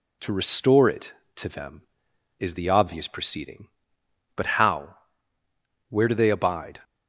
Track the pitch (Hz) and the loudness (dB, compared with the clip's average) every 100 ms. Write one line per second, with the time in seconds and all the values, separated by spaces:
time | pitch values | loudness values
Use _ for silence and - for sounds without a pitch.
0 | _ _ - 98 - - 131 135 120 65 | _ _ -6 -2 0 2 6 6 6 0
1 | - - _ - 92 - 71 78 _ _ | -14 -20 _ -12 -10 -10 -14 -16 _ _
2 | _ _ _ _ 95 87 87 98 95 80 | _ _ _ _ -6 -4 2 2 2 -4
3 | - - - 80 69 - - _ _ _ | -10 -6 -4 -4 -8 -16 -20 _ _ _
4 | _ _ _ - - - 107 78 73 - | _ _ _ -6 -4 2 2 0 -10 -20
5 | _ _ _ _ _ _ _ _ _ 107 | _ _ _ _ _ _ _ _ _ 0
6 | 113 113 113 98 90 85 80 - _ _ | 0 4 2 4 0 -2 -12 -18 _ _